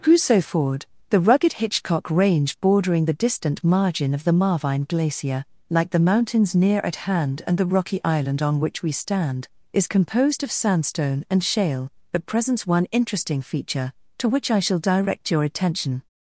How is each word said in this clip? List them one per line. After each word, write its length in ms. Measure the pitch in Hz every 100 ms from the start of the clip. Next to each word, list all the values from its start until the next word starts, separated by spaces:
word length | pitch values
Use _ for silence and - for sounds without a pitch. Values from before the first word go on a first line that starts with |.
crusoe 400 | - 339 - 214
ford 420 | - 170 139 135 - - -
The 80 | 196
rugged 340 | 180 285 339
Hitchcock 580 | - 220 - - 170 -
range 480 | 160 196 165 143 -
bordering 460 | 190 202 180 170
the 100 | 160
distant 480 | 151 240 - 151 143
margin 500 | 170 185 196 165 139
of 120 | 143
the 80 | 170
Marvine 520 | 170 196 165 143 139 143
glacier, 560 | 165 160 - 139 135 - - _
like 180 | 165 165
the 100 | 165
mountains 540 | 175 214 226 226 202
near 280 | 180 190 208
at 260 | - - -
hand 340 | 185 143 135 -
and 100 | 175
the 80 |
rocky 340 | 180 185 180 196
island 380 | 165 156 135 139
on 160 | 147 147
which 240 | 151 -
we 80 | 170
stand, 560 | 139 - 196 156 127 - - _
is 140 | 208 -
composed 560 | 196 170 226 277 277
of 80 | 269
sandstone 760 | - 220 175 156 - 139 139 -
and 120 | 190
shale, 460 | - - 180 131 131 - _
but 160 | 170 -
presents 400 | 226 240 247 180
one 180 | 175 180
interesting 500 | 240 233 190 - 143
feature, 500 | - 147 - 139 131 - - -
to 100 | 240
which 220 | 262 -
I 80 | 214
shall 180 | - 180
direct 540 | 190 185 196 190 -
your 120 | 160
attention. 600 | 147 - 185 160 139 127 _ _